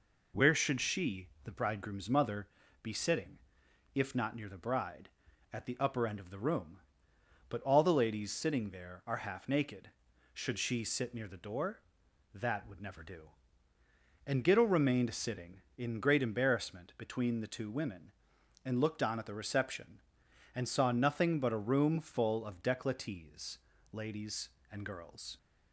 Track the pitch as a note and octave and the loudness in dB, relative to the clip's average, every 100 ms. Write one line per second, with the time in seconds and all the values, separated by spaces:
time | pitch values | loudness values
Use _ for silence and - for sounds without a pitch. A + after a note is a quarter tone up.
0 | _ _ _ F#2+ C#3+ D3+ - B2+ - - | _ _ _ 6 6 6 0 0 -2 -2
1 | D#3 F#2+ F2+ - - G2 A2 G#2+ G#2 G2 | -2 -4 -12 -14 -14 -2 -2 -2 -6 -6
2 | F#2+ C#3+ A#2+ G#2 G2+ _ - _ A2+ G#2+ | 2 2 4 0 -6 _ -20 _ -8 -4
3 | - E3 - - - _ _ _ _ C3+ | 0 0 -2 -18 -20 _ _ _ _ -2
4 | C3+ B2 A2+ A2+ G#2 F#2 A2+ B2+ G2+ D2+ | 0 0 -2 -4 -10 -8 -2 -2 -2 -10
5 | - _ - _ _ A2 - B2 C3+ B2+ | -20 _ -20 _ _ -10 -8 -2 0 2
6 | A#2 G#2 F2+ G2 B2 D#3 D#2 F#2+ _ _ | -2 -2 -10 -4 -2 -2 -4 -18 _ _
7 | _ _ _ - - A#2+ C3+ C#3+ E3 D#3 | _ _ _ -20 -8 -6 6 6 8 4
8 | A2+ G#2+ G#2 - D#3+ C#3 G#2 F#2 F2+ F2+ | 4 0 -6 -2 0 0 -4 -8 -12 -12
9 | - A2+ G2+ F#2 - C#3+ D3 G2 - _ | -6 -6 -4 -8 -2 0 -2 -8 -16 _
10 | _ _ _ - - G#2 - A#2+ G#2+ - | _ _ _ -6 -4 -4 -2 -2 -2 -4
11 | B2 A#2 G#2 F2+ G#2 A#2 F3+ A3+ _ _ | -4 -4 -10 -10 -6 -4 -4 -6 _ _
12 | _ _ _ G2 A#2+ G#2 G#2+ G2+ G2 - | _ _ _ -4 -2 -2 -6 -12 -12 -12
13 | E2 F2 D#2 _ _ _ _ _ _ _ | -14 -14 -16 _ _ _ _ _ _ _
14 | _ _ - C#3 A#2+ G3+ A#3 F3 C#3 B2 | _ _ -2 2 6 6 6 6 6 4
15 | A#2+ - - F#2 F2 F#2 _ - A#2+ A2+ | 2 0 -6 -6 -10 -18 _ -8 -6 0
16 | B2+ D3 B2 G#2 C3+ A#2 - F#2 F2 - | 4 4 2 2 2 2 -2 -12 -18 -16
17 | A2+ - A#2+ A#2 G#2+ - G#2+ A#2+ D#3 F2+ | -8 -2 0 0 -4 -6 -6 -4 -6 -8
18 | D2+ _ _ _ _ _ C3 B2 D3+ - | -16 _ _ _ _ _ -2 2 2 2
19 | A#2 A2+ G#2+ G#2 G#2 C3+ C3 - - A2 | 0 0 -4 -8 0 0 0 -6 -12 -20
20 | _ _ _ - - B2 B2 - B2+ A#2+ | _ _ _ -20 -10 -6 -2 2 4 6
21 | C#3 - E3+ D#3+ B2+ A2 G2+ C#3 D3 D#3+ | 2 4 2 4 2 0 2 4 4 2
22 | - - A2+ A2+ G#2+ F2+ B2+ B2+ C3+ C3 | -2 2 2 2 -2 -2 0 0 0 -2
23 | - F#2 D#2 - - - _ _ _ G#2 | -6 -8 -12 -14 -14 -14 _ _ _ -8
24 | A2 G#2 G#2+ - - _ _ G#2 G2+ F2+ | -8 -8 -8 -8 -10 _ _ -10 -8 -10
25 | E2+ - - - _ _ _ | -12 -14 -14 -14 _ _ _